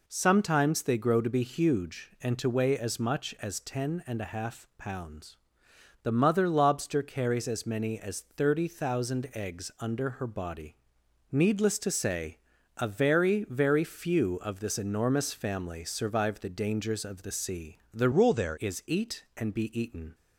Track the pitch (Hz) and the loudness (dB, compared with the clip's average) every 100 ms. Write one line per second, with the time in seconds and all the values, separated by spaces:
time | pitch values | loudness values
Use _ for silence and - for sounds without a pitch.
0 | _ - 185 202 202 151 143 165 - 120 | _ 2 6 6 4 4 4 2 0 0
1 | 120 117 113 127 123 - 165 113 87 - | 4 4 4 0 -2 2 2 2 -2 -10
2 | - _ 123 123 131 123 131 139 113 - | -18 _ -4 0 0 2 2 2 -2 -2
3 | 117 151 - - 107 - - 135 139 170 | -2 -2 -4 -8 -8 -8 -8 -6 -4 -4
4 | - 113 104 110 117 - - - 104 95 | -6 -6 -4 -4 -6 -8 -20 -12 -8 -8
5 | 80 76 - - _ _ _ - - _ | -8 -14 -18 -20 _ _ _ -20 -20 _
6 | 120 117 147 165 180 156 143 143 - 143 | 0 4 4 4 4 6 6 4 0 -2
7 | 139 - 120 120 120 110 113 110 110 110 | -2 -2 0 0 -2 -4 -2 -2 -2 -4
8 | 104 - - - 143 151 170 - 143 123 | -8 -10 -12 0 2 2 -2 -4 -2 -2
9 | 120 127 123 110 98 87 92 - 113 113 | -2 -4 -4 -6 -6 -8 -14 -8 -4 -2
10 | 135 123 123 104 90 85 78 _ _ _ | -4 -4 -8 -4 -6 -8 -12 _ _ _
11 | _ _ _ 135 180 202 208 - 196 - | _ _ _ 2 2 4 2 2 -2 -2
12 | 107 87 80 - _ _ _ - 113 101 | 0 -2 -4 -10 _ _ _ -6 -6 2
13 | 139 160 180 208 - 127 139 147 165 - | 4 4 4 0 -2 0 4 4 2 -6
14 | 165 175 98 90 107 98 104 - 101 104 | 0 2 2 0 -4 -4 -4 -4 -2 0
15 | 120 139 135 - 110 98 87 82 82 - | 2 2 0 -4 -4 -2 -4 -8 -8 -4
16 | 110 113 107 101 98 90 107 107 107 107 | -2 0 0 -2 -8 -4 -2 -2 -2 -4
17 | 101 95 98 - - 90 78 - _ 110 | -6 -10 -8 -6 -6 -6 -8 -16 _ 0
18 | 123 147 240 123 87 78 107 85 - 175 | 2 6 4 4 0 -2 -4 -6 -4 -4
19 | 226 - _ - 110 110 110 117 117 87 | -2 -8 _ -6 -4 -2 -4 -4 -6 -8
20 | 78 - _ | -12 -16 _